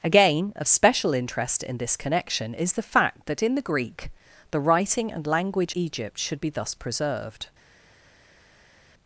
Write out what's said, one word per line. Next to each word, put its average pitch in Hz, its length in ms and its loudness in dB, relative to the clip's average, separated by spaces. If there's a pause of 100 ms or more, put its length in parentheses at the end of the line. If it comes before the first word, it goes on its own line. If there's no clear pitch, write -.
Again, 180 520 4
of - 120 -4
special - 460 4
interest 123 480 -2
in 127 160 -6
this 117 180 -4
connection, 139 600 -4
is 180 180 -2
the - 80 -2
fact - 460 0
that 151 160 -2
in 240 120 2
the 277 60 0
Greek - 480 -4 (400)
the 156 100 0
writing 175 520 2
and 156 140 -8
language 175 500 0
Egypt 151 440 -6
should - 240 -6
be 160 80 -2
thus 110 240 -6
preserved. 117 760 -6 (1600)